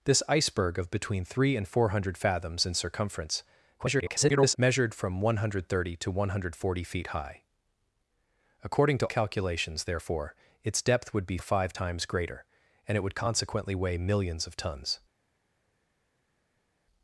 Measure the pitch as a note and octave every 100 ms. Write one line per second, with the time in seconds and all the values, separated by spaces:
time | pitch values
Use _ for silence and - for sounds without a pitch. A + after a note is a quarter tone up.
0 | - C3+ - D3+ C#3+ - F2+ F2 F2 G#2
1 | - G2 F2+ B2 C3+ B2 F#2+ B2 A2+ G#2
2 | F#2+ F2+ G#2 F2+ E2+ F2 F#2 F2 - -
3 | G#2 - D#2+ - - _ _ _ C3 C#3
4 | - - D3 C#3 C3+ - B2 B2 A#2 -
5 | G2+ F#2 G#2+ A2+ A2 G2 F2 F#2+ F2+ E2+
6 | - F#2 G2+ G2 F2+ - G2 F2+ F2 F2+
7 | E2 E2 C#2+ - _ _ _ _ _ _
8 | _ _ _ _ _ _ G2+ - D3 C3
9 | - - G#2+ - F#2 E2+ - D#2 - E2+
10 | - E2 D2 - _ _ A2 - - A#2+
11 | - G#2+ F#2 F2+ - G2 F#2 - F2+ E2+
12 | - F#2 E2+ - - _ _ _ - G#2
13 | F#2+ - A#2 A2+ G#2 A2 G2 F#2+ F#2 F2
14 | F2+ G#2 F#2 E2 E2+ - F2+ C#2 - -
15 | _ _ _ _ _ _ _ _ _ _
16 | _ _ _ _ _ _ _ _ _ _